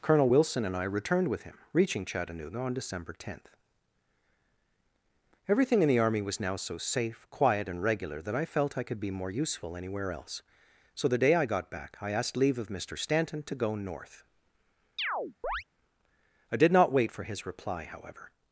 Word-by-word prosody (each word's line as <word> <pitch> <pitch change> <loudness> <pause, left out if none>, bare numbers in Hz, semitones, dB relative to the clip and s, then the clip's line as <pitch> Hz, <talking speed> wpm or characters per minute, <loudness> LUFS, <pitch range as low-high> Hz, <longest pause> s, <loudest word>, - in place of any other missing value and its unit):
Colonel 150 -5 +6
Wilson 130 -1 +5
and 95 -3 -3
I 90 - -2
returned 175 - +1
with - - -3
him, - - -17 0.2
reaching 155 - +3
Chattanooga 85 +1 -6
on 125 0 -2
December 95 -9 -6
tenth. - - -12 2.0
Everything 235 -1 +5
in 150 - +5
the 125 -3 +6
army 110 -2 +3
was 100 +2 -3
now 95 -3 -2
so 90 - -6
safe, 115 +4 -2
quiet, 105 -8 +3
and 90 -1 -6
regular 95 -10 -1
that 105 +6 -5
I 160 - 0
felt 145 -4 -1
I 125 - -2
could 125 -5 -7
be 100 -2 -4
more 95 -1 -5
useful 115 - -3
anywhere 95 +1 -5
else, 75 -6 -9 0.5
so - - +1
the 125 - +3
day 130 +6 +6
I 165 -3 +4
got 95 -7 -3
back - - -11
I 105 0 -4
asked 120 +4 -1
leave 135 -1 +3
of 115 - -6
Mister 90 -5 -7
Stanton 155 -1 0
to 145 - -7
go 115 -5 -1
North. 95 -8 -10 2.3
I - - 0
did 160 +4 +7
not 180 -7 +7
wait 120 -5 +4
for - - -9
his - - -8
reply, - - -7
however. - - -15
115 Hz, 180 wpm, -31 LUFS, 95-145 Hz, 2.3 s, did